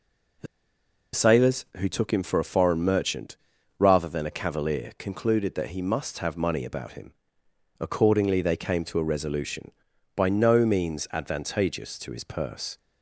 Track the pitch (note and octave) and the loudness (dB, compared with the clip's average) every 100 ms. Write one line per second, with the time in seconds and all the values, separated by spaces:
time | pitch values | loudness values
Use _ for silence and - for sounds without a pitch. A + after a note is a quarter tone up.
0 | _ _ _ _ - _ _ _ _ _ | _ _ _ _ -20 _ _ _ _ _
1 | _ - A2+ A#2+ B2+ C3 - - G2 - | _ 2 6 8 6 2 -10 -4 -4 -2
2 | A2 G#2 F2+ F2 D#2+ F#2+ F2+ E2 F2+ F#2+ | 0 -2 0 -2 0 2 2 2 2 0
3 | - B1+ A1+ - _ _ _ _ G2 F#2 | -2 -6 -10 -18 _ _ _ _ 6 6
4 | E2+ D#2+ D#2 - F2+ D2+ D2+ C#2+ A1+ - | 4 -4 -4 -4 -4 -2 -2 -2 -6 -10
5 | G2+ F#2+ A2+ A2 G2 - A#1+ F#2 F#2 A#2+ | -10 -4 0 0 0 -4 -6 -4 -2 -4
6 | - - F2 E2 E2+ D#2 B1 C#2+ A#1+ - | -4 -6 -6 -2 -2 -2 -4 -8 -10 -14
7 | G1+ _ _ _ _ _ _ _ - - | -16 _ _ _ _ _ _ _ -6 4
8 | A2 G#2 G2+ F#2 E2+ E2+ - F2 E2 E2+ | 4 4 2 2 2 0 0 -2 0 -2
9 | D#2+ D2+ D2+ D2 C#2+ - - _ _ _ | 0 -2 -2 -4 -4 -10 -12 _ _ _
10 | _ - F#2+ G2+ A2+ A#2 A#2 G2 E2+ D2+ | _ 0 0 4 4 4 4 2 0 -4
11 | - D#2+ D2 D2 D2+ - F#2+ - G#1+ - | -6 -8 -4 -6 -4 -2 -2 -2 -12 -12
12 | - A#1 - - C2+ G#1 - - _ _ | -12 -12 -10 -6 -6 -8 -14 -14 _ _